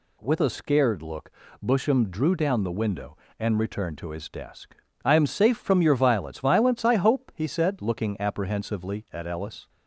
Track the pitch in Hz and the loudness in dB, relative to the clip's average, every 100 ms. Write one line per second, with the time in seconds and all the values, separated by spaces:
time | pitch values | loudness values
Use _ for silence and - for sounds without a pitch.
0 | _ _ 117 156 143 - - 147 131 92 | _ _ -2 0 0 -2 0 2 4 0
1 | 80 78 - _ - - 104 135 - 135 | -6 -8 -10 _ -20 -8 -2 0 2 2
2 | 104 90 147 170 147 120 92 90 110 87 | 2 0 0 2 0 0 0 0 -2 -2
3 | - - _ _ 113 107 110 - 90 76 | -8 -18 _ _ 0 0 0 -2 -4 -4
4 | 82 78 - 76 62 - - - _ _ | -8 -8 -8 -10 -12 -16 -20 -20 _ _
5 | 123 156 143 - 220 233 - 190 160 127 | 2 4 2 2 0 2 0 2 4 4
6 | 127 110 73 - 131 180 247 240 233 220 | 4 2 -2 -4 0 2 2 0 0 4
7 | 196 262 - - 156 - 165 202 104 113 | 2 2 -4 -6 -4 0 -2 0 -4 -2
8 | 107 101 104 104 95 104 - 98 92 104 | -4 -2 -4 -2 -2 -2 -2 -6 -4 -6
9 | - 82 85 87 104 - - _ | -6 -8 -6 -6 -6 -10 -20 _